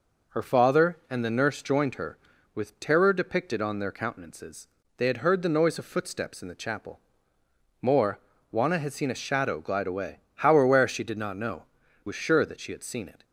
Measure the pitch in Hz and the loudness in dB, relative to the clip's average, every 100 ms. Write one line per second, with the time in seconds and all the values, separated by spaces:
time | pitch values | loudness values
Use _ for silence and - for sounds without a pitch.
0 | _ _ _ 117 - 127 123 143 170 170 | _ _ _ -8 2 6 6 6 2 0
1 | _ 123 117 117 143 - - 139 139 - | _ -4 -2 2 0 -2 -2 0 0 -4
2 | 80 - _ _ _ - 104 _ - 156 | -10 -12 _ _ _ -8 -8 _ 0 4
3 | 196 185 - 180 - 107 107 104 98 - | 4 2 -2 -4 -2 -4 -2 -4 -6 -4
4 | 117 95 82 - 82 78 - _ _ _ | -8 -8 -18 -16 -16 -18 -20 _ _ _
5 | 123 113 156 190 175 151 165 151 - 180 | -2 0 0 2 2 2 2 0 -6 -6
6 | - - - - 90 85 - 107 - 85 | -6 -8 -8 -10 -14 -10 -8 -8 -10 -18
7 | _ _ _ _ _ _ _ _ 117 139 | _ _ _ _ _ _ _ _ 2 4
8 | 104 95 _ _ _ 110 139 175 143 - | 2 -2 _ _ _ -2 0 0 -4 -4
9 | 143 113 - 135 131 78 80 98 92 92 | -6 -4 -2 -2 0 -4 -4 -4 -2 -4
10 | 87 - _ - 143 156 127 135 123 - | -8 -12 _ 0 4 6 6 4 4 -2
11 | 107 107 107 95 113 80 _ _ _ _ | -6 -6 -6 -6 -6 -8 _ _ _ _
12 | - - - 160 104 87 - 85 - 123 | -12 -8 2 2 2 -4 -12 -12 -10 -10
13 | 85 - _ | -10 -16 _